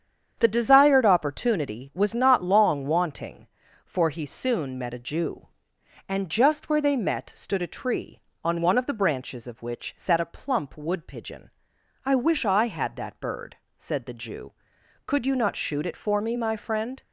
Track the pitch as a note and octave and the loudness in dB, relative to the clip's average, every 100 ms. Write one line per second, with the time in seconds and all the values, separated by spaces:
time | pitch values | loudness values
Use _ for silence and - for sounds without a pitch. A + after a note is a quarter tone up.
0 | _ _ _ _ A3+ A3+ A3 C4+ D4 C4+ | _ _ _ _ 2 2 6 8 8 6
1 | A3+ F3+ D3 - B3 G3 C3+ A2 C3+ F3 | 6 4 2 -2 0 0 -2 -6 -10 0
2 | G3+ A#3 C4 B3+ F3 G3+ G3+ C#3+ C#3 E3 | 0 2 4 4 4 4 4 2 0 0
3 | F3 - G#2 - - _ _ _ _ - | 0 -4 -10 -12 -20 _ _ _ _ 0
4 | E3 D3 D3 - B3+ A3 C3+ B2+ B2 B2 | 0 0 -4 -2 0 0 -2 -6 -6 -6
5 | B2 D#3 D#3+ - - _ _ _ _ - | -4 -2 -2 -6 -18 _ _ _ _ -20
6 | - G3 F#3 G#3+ C4+ D4+ - D4+ C#4+ C#4 | -6 -4 -2 2 4 2 0 0 2 0
7 | F3 A#2+ - - - F#3+ F3 - B3+ G3 | 0 -2 -6 -12 -4 -4 -4 -4 -2 -2
8 | F#2 - _ _ E3 E3+ E3+ A3 B3+ A3 | -6 -18 _ _ -4 0 2 2 0 0
9 | F#3+ C3 - B2+ A#2+ A2+ A#2 A#2+ - - | 0 0 -6 -8 -10 -8 -8 -6 -8 -6
10 | - E3+ E3 - - A#3+ C#3+ - D3+ F3+ | 0 0 0 -8 -2 -2 -2 -8 -4 -4
11 | - C3 - D2 - _ _ _ _ _ | -6 -12 -10 -14 -16 _ _ _ _ _
12 | C4+ C4+ C4 D#4+ A3+ F#3+ A#3 D#3+ B2 A#2+ | 0 2 2 0 0 0 0 -2 -4 -4
13 | G#2+ _ B2 C#2+ G1+ - _ _ - D3 | -10 _ -6 -6 -10 -18 _ _ -4 -4
14 | A#2+ A#2+ A#2+ D#2+ C2+ _ _ _ _ _ | -4 -10 -8 -8 -10 _ _ _ _ _
15 | - C#4+ B3 C4 G#3+ - - D3 E3 - | -2 -2 0 0 0 -2 -4 -2 -4 -6
16 | - G#3 A3 A#3+ A3+ A3 - G#3+ A3+ C4 | -2 -2 -2 -2 -2 -4 -4 -4 -4 -8
17 | _ | _